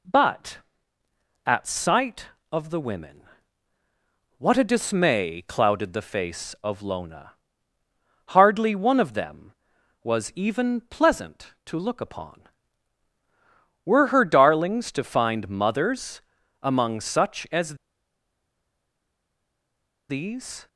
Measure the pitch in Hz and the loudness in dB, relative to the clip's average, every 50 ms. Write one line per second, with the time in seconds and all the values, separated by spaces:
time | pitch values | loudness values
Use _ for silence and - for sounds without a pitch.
0 | _ - - 302 277 131 90 - - - - - _ _ _ _ _ _ _ _ | _ 2 2 4 4 4 0 -4 -16 -18 -18 -18 _ _ _ _ _ _ _ _
1 | _ _ _ _ _ _ _ _ _ 127 120 - _ - - - - 180 175 233 | _ _ _ _ _ _ _ _ _ 0 0 0 _ -8 -8 -4 0 2 2 2
2 | 269 247 - - - - _ _ _ _ - 165 156 156 170 165 143 120 101 87 | 2 -2 -10 -16 -20 -20 _ _ _ _ -6 -6 -6 -4 -6 -4 -4 -4 -6 -6
3 | 78 71 69 71 _ - - _ _ _ _ _ _ _ _ _ _ _ _ _ | -10 -14 -20 -20 _ -20 -20 _ _ _ _ _ _ _ _ _ _ _ _ _
4 | _ _ _ _ _ _ _ _ 123 175 - 254 254 196 247 220 - - 208 180 | _ _ _ _ _ _ _ _ -2 0 0 0 0 0 -2 -2 -2 -4 -2 2
5 | 175 160 123 104 92 82 82 87 - - - - 117 104 104 92 104 92 87 110 | 2 2 2 0 -2 -4 -8 -12 -14 -10 -2 0 2 2 2 0 -4 -6 -6 -8
6 | - - - 104 90 85 82 - - - - _ - 107 101 95 104 98 95 90 | -8 -6 -6 -6 -6 -6 -8 -12 -14 -16 -16 _ -8 -8 -6 -6 -6 -6 -6 -6
7 | 90 80 80 73 71 - _ _ _ _ _ _ _ _ _ _ _ _ _ _ | -8 -12 -16 -18 -20 -20 _ _ _ _ _ _ _ _ _ _ _ _ _ _
8 | _ _ _ _ _ - - 185 196 208 208 208 226 220 208 190 190 240 269 262 | _ _ _ _ _ 4 8 8 8 8 6 2 0 -2 -2 0 2 2 4 4
9 | 208 135 110 107 85 76 76 76 - 107 _ _ _ _ _ _ _ _ _ _ | 2 0 -2 -6 -6 -6 -12 -20 -20 -20 _ _ _ _ _ _ _ _ _ _
10 | _ 117 113 113 104 - _ 175 190 220 208 254 247 247 247 233 - _ - - | _ -2 -2 -2 -2 -6 _ -4 -4 -2 -2 0 -2 -2 -2 -4 -6 _ -2 2
11 | 302 330 - - 87 80 76 _ - - _ _ _ - - 160 180 240 - - | 2 2 2 2 -8 -16 -16 _ -20 -20 _ _ _ -8 -8 -6 -6 -6 -8 -8
12 | 107 - - 87 82 78 - _ _ _ _ _ _ _ _ _ _ _ _ _ | -12 -12 -10 -14 -14 -14 -16 _ _ _ _ _ _ _ _ _ _ _ _ _
13 | _ _ _ _ _ _ _ _ _ _ _ _ _ _ _ _ _ 165 214 277 | _ _ _ _ _ _ _ _ _ _ _ _ _ _ _ _ _ 2 4 4
14 | 294 240 - 269 233 160 156 139 135 147 160 156 170 180 214 240 226 - - 147 | 4 4 4 2 2 6 8 8 8 8 6 4 0 -2 -4 -6 -6 -6 -6 -6
15 | 123 - - 135 117 113 113 110 101 95 98 98 104 110 113 135 160 226 262 247 | -6 -2 0 0 0 2 0 -2 -6 -6 -4 0 0 0 0 0 -2 -2 -4 -6
16 | - - - - _ _ _ _ _ _ _ _ - 139 131 127 120 113 113 110 | -10 -16 -16 -18 _ _ _ _ _ _ _ _ -4 -2 0 0 0 0 -4 -8
17 | - - - 156 190 202 - - - - - 170 175 156 151 - _ _ _ _ | -8 -4 0 0 -2 -2 -4 -14 -12 -6 -4 -4 -4 -6 -10 -18 _ _ _ _
18 | _ _ _ _ _ _ _ _ _ _ _ _ _ _ _ _ _ _ _ _ | _ _ _ _ _ _ _ _ _ _ _ _ _ _ _ _ _ _ _ _
19 | _ _ _ _ _ _ _ _ _ _ _ _ _ _ _ _ _ _ _ _ | _ _ _ _ _ _ _ _ _ _ _ _ _ _ _ _ _ _ _ _
20 | _ _ 139 135 165 202 233 254 - - - - - _ _ | _ _ -8 -8 -6 -8 -10 -10 -12 -14 -16 -18 -20 _ _